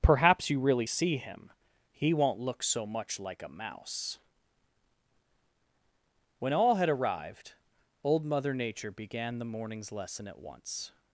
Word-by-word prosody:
"Perhaps 170 +4 +8
you 145 -2 +2
really 130 -4 +3
see 165 +5 +1
him 125 - -13 0.4
he 155 +3 +2
won't 140 -8 +3
look 125 0 -5
so 115 -2 +3
much 110 -1 -5
like 95 -3 -9
a - - -10
Mouse." - - -6 2.2
When 130 +4 0
all 235 +6 +6
had 180 -3 +3
arrived 135 -4 -2 0.5
Old 155 +2 +3
Mother 145 -2 0
Nature 110 -4 -4
began 115 +3 -6
the 120 - -6
mornings 110 -2 -8
lesson 100 0 -8
at - - -14
once. - - -8
125 Hz, 140 wpm, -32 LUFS, 110-150 Hz, 2.2 s, Perhaps